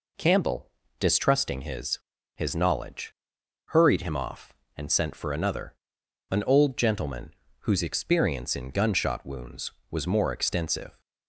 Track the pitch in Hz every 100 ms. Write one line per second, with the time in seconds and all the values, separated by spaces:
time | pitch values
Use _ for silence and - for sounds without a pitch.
0 | _ - 165 190 123 62 - _ _ _
1 | 90 - - 135 - 67 73 62 - -
2 | _ _ _ - 73 80 90 65 52 -
3 | - _ _ _ _ _ _ 160 165 90
4 | 85 73 60 - - _ _ - 73 -
5 | 80 - 76 73 98 65 52 _ _ _
6 | _ _ _ 101 101 139 147 135 117 107
7 | 73 62 57 _ _ _ - 95 85 -
8 | - 175 101 67 62 69 64 95 110 95
9 | - 58 - 65 60 - - _ _ 80
10 | 78 107 82 62 - 90 80 - - _
11 | _ _